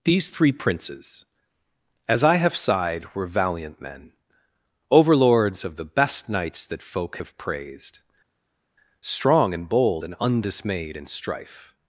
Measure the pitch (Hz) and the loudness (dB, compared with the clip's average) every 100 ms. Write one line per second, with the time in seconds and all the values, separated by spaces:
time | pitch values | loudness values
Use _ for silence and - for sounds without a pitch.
0 | - 180 - - 156 135 - 85 - 69 | 2 2 0 2 2 4 -2 -2 -6 -10
1 | - - _ _ _ _ _ _ _ _ | -12 -14 _ _ _ _ _ _ _ _
2 | - 117 151 175 170 - - 95 87 82 | -2 2 4 4 2 0 0 0 0 -4
3 | - 98 90 95 92 85 78 76 67 69 | -8 -8 -4 0 0 -2 -8 -12 -16 -16
4 | 71 _ _ _ _ _ _ _ _ 147 | -20 _ _ _ _ _ _ _ _ 4
5 | 156 147 127 120 104 95 95 78 78 - | 6 4 6 4 2 -2 -8 -10 -4 0
6 | 139 - - 101 82 - - 82 - 95 | 0 0 -4 -4 -4 -6 -8 -8 -8 -8
7 | 87 - - - - 73 71 67 - - | -8 -10 -12 -10 -8 -8 -10 -16 -18 -20
8 | _ _ _ _ _ _ _ _ _ _ | _ _ _ _ _ _ _ _ _ _
9 | - - 131 160 107 85 85 113 120 82 | -6 0 4 4 2 -2 -2 2 2 -2
10 | 80 90 123 120 101 - 107 92 78 76 | -8 -4 0 0 -2 -4 -4 -6 -6 -10
11 | 71 - - - - - - _ | -10 -8 -8 -10 -12 -20 -20 _